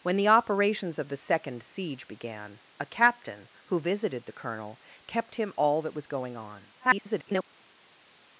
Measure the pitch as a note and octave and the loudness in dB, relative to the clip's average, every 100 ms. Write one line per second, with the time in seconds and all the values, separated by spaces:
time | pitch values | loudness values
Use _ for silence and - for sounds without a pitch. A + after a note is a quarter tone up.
0 | F3+ G3 G3+ A3+ A3+ G3+ G3+ G#3+ F3+ D#3+ | 2 4 8 8 6 2 2 2 -4 -4
1 | C#3+ C#3+ - D#3+ C#3 A#2+ - - F3+ C3 | -4 -6 0 0 0 -10 -10 -8 -6 -8
2 | - G#2+ A#2 G#2+ G#2 G#2 - - C#3 - | -10 -10 -10 -10 -12 -16 -20 -10 -10 4
3 | A#3+ A#3+ - G#2 F#2+ - - F3 D#3 G3+ | 4 4 -12 -12 -16 -20 -4 -2 0 0
4 | G#3 B2+ A2+ - B2+ A2 G#2+ A2+ - - | -2 -4 -8 -10 -8 -6 -8 -14 -20 -20
5 | - A#3 - - G#3 - D3 D#3 D3+ D3+ | -6 -6 -4 -6 -4 2 2 4 0 -6
6 | - C3+ B2+ A#2+ G#2+ G#2 G2+ - B3+ G3+ | -6 -6 -6 -8 -12 -14 -18 -2 2 2
7 | G3+ F#3+ - F#3+ - - - - - - | 0 -4 -2 -4 -4 -18 -20 -20 -20 -20
8 | - - - | -20 -20 -20